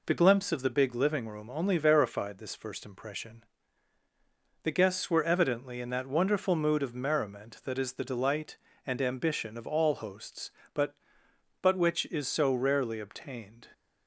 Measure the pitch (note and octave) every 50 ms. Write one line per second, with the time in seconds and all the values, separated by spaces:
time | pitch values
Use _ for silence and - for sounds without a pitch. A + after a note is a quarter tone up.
0 | _ - D3 - E3+ F#3 G3+ G3+ - - E3+ C3+ B2+ B2+ A#2+ C#3+ C3+ B2+ - A#2+
1 | C3+ D3 D#3 C#3 A2+ A2 G#2 G#2+ G#2+ A2 C3 D3+ F3+ G3+ F#3+ D#3+ C#3+ D3+ D#3 D#3
2 | C3 - - A#2 G2+ G2+ G2+ F#2+ A2 G2+ - - - A2 G2 - - A2 G2 -
3 | - A2 G2 - - A2+ A2 A#2 - _ _ _ _ _ _ _ _ _ _ _
4 | _ _ _ _ _ _ _ _ _ _ _ _ _ D#3+ C#3 - F3+ F#3+ F3+ -
5 | - - E3+ E3 - E3+ F3 F3 E3+ C3+ A#2+ A#2+ C3 B2+ B2 B2 B2 B2 B2 B2+
6 | C3 C3+ C3 D#3 F#3 G3 G#3 F#3+ - G3 F3 D#3+ D3+ D3+ D3+ D3 C#3 A#2+ A#2 B2
7 | B2+ C#3 D#3 D3 A2 G2+ G2+ G2+ G#2+ A#2 - - _ C#3 B2+ C3 C3 B2 - -
8 | B2+ - C3 A#2+ B2+ C3+ D3 D#3 D3+ - - _ _ _ _ _ _ - B2+ A#2+
9 | C3+ B2+ C3 B2+ C#3+ E3 D3 - - G#2+ A2 A#2 A#2 C#3 D3+ D#3 D#3+ D#3 D3 -
10 | G#2+ G#2 G2 G#2+ - - _ - - - _ - - _ _ - C#3+ D3 _ _
11 | _ _ _ _ _ _ _ _ _ _ _ _ - F#3 F#3 F#3+ F3 E3+ E3 -
12 | - - G3+ D3+ C#3 - - - D3 C3+ C3 B2 B2+ C3+ C#3+ C#3+ B2+ A2+ A2+ A2
13 | G#2+ G#2 - - - C#3+ C3 A#2+ G#2+ F#2+ A2+ A#2 A#2 - - _ _ _ _ _
14 | _